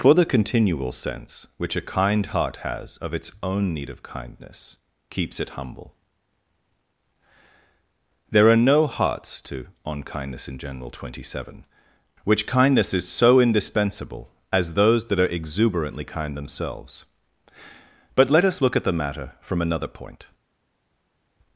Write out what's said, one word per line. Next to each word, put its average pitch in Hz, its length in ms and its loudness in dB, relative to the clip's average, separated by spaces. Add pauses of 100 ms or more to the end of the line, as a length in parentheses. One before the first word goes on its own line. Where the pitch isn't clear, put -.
For 143 140 8
the 170 100 4
continual 98 680 0
sense - 520 -8 (140)
which 85 160 -4
a 85 60 -2
kind 101 440 0
heart 76 380 -2
has 58 400 -8
of 80 100 -6
its 80 180 -6 (120)
own 95 280 0
need 73 160 -6
of 67 140 -14
kindness - 760 -14 (340)
keeps - 280 -4
it 82 120 -4
humble. - 420 -12 (2500)
There 107 180 8
are 113 80 8
no 139 300 4
hearts 78 540 -4
to 65 260 -10 (180)
On 73 160 -6
Kindness 67 460 -8
in 67 100 -10
General 65 320 -10
twenty 64 420 -12
seven 57 340 -10 (580)
which 107 240 2
kindness 127 480 4
is 90 120 0
so 127 320 6
indispensable 101 880 0 (220)
as 87 220 0
those 107 360 4
that 92 100 2
are 90 180 2
exuberantly 80 680 -2
kind 76 300 -6
themselves. 69 680 -8 (1080)
But 135 160 6
let 170 140 6
us 190 160 0
look 127 160 2
at 117 80 0
the 92 80 0
matter 71 480 -6
from 87 200 -2
another 82 280 -2
point. - 400 -16 (1300)